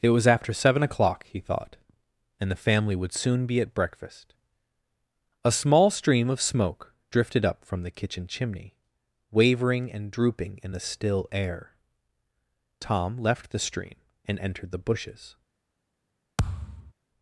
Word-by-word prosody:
It 120 Hz, -, +5 dB
was 115 Hz, 0 st, +5 dB
after 120 Hz, -1 st, +6 dB
seven 135 Hz, +5 st, +4 dB
o'clock, 145 Hz, -, +1 dB
he -, -, -9 dB
thought, -, -, -6 dB, 0.6 s
and 95 Hz, -, -3 dB
the 95 Hz, +3 st, -6 dB
family 105 Hz, -2 st, +4 dB
would 90 Hz, -1 st, -5 dB
soon 125 Hz, 0 st, +1 dB
be 125 Hz, 0 st, +1 dB
at 110 Hz, -, -5 dB
breakfast. -, -, -5 dB, 1.1 s
A 120 Hz, -, +6 dB
small 155 Hz, -, +7 dB
stream 130 Hz, -11 st, +3 dB
of 130 Hz, -1 st, -1 dB
smoke -, -, 0 dB, 0.2 s
drifted -, -, +2 dB
up -, -, -1 dB
from 95 Hz, -2 st, -7 dB
the 90 Hz, -, -8 dB
kitchen 90 Hz, -1 st, -8 dB
chimney, 100 Hz, 0 st, -7 dB, 0.5 s
wavering 125 Hz, +2 st, +4 dB
and 105 Hz, 0 st, -9 dB
drooping 100 Hz, -3 st, -2 dB
in 95 Hz, -, -9 dB
the 90 Hz, -, -8 dB
still 100 Hz, -2 st, -2 dB
air. 95 Hz, -3 st, -5 dB, 1.0 s
Tom 90 Hz, +7 st, -2 dB
left 115 Hz, +1 st, -1 dB
the -, -, -4 dB
stream -, -, -5 dB, 0.3 s
and 100 Hz, -1 st, -4 dB
entered 95 Hz, -1 st, -7 dB
the 90 Hz, -, -5 dB
bushes. 115 Hz, +5 st, -5 dB
110 Hz, 145 wpm, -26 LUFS, 95-125 Hz, 1.1 s, small